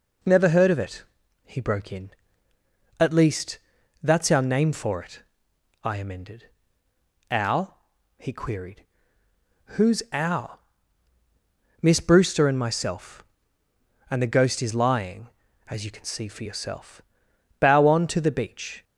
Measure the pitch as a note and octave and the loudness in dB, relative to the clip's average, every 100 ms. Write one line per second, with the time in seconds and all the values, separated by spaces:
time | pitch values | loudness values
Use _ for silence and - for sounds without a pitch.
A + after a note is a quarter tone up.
0 | _ _ - F#3 F3+ E3+ F#3 D3+ F#2+ - | _ _ 2 4 4 4 4 2 -4 -10
1 | _ _ _ _ _ - A#2 G2+ - F#2+ | _ _ _ _ _ -8 -4 -4 -6 -14
2 | F#2+ _ _ _ _ _ _ _ _ _ | -14 _ _ _ _ _ _ _ _ _
3 | D#3+ D#3+ D#3+ - - - _ _ _ _ | 2 4 4 2 -10 -14 _ _ _ _
4 | C#3 E3 - D3+ C3 C3 D#3 C#3+ A2 F2+ | 0 0 2 2 2 0 0 -2 -6 -6
5 | - - _ _ _ _ _ _ A2+ G2+ | -10 -20 _ _ _ _ _ _ -8 -6
6 | G2 F#2 F#2 A2+ _ _ _ _ _ _ | -8 -12 -14 -20 _ _ _ _ _ _
7 | _ _ _ A2+ G2+ C3+ F#3+ _ _ _ | _ _ _ -2 0 -2 -4 _ _ _
8 | _ _ - A#2 - G2+ F2+ G#2 _ _ | _ _ -12 -10 -8 -8 -10 -18 _ _
9 | _ _ _ _ _ _ _ - A3 A3 | _ _ _ _ _ _ _ 0 2 2
10 | - C#3+ E3 E3 A#2 - _ _ _ _ | -4 -4 -4 -4 -8 -20 _ _ _ _
11 | _ _ _ _ _ _ _ _ D#3+ E3 | _ _ _ _ _ _ _ _ 2 2
12 | - F3 F3+ - D3 C3 A#2 - G#2 F2+ | 6 6 6 0 0 0 -4 -4 -6 -8
13 | - - _ _ _ _ _ _ _ _ | -14 -20 _ _ _ _ _ _ _ _
14 | _ C3 B2 C3 B2+ - A#2+ A2+ B2 B2 | _ -4 0 2 2 0 -4 0 0 0
15 | F#2 G2+ A#2+ _ _ _ - A2+ G#2 - | -4 -12 -20 _ _ _ -14 -12 -12 -14
16 | - - G#2+ - A2 - - F#2 - - | -14 -10 -10 -10 -12 -10 -10 -12 -14 -20
17 | _ _ _ _ _ _ C3+ D3 D3 D#3+ | _ _ _ _ _ _ 4 6 6 4
18 | E3+ E3+ D#3 C3 G#2 - - - _ | 0 0 -2 -2 -8 -10 -16 -16 _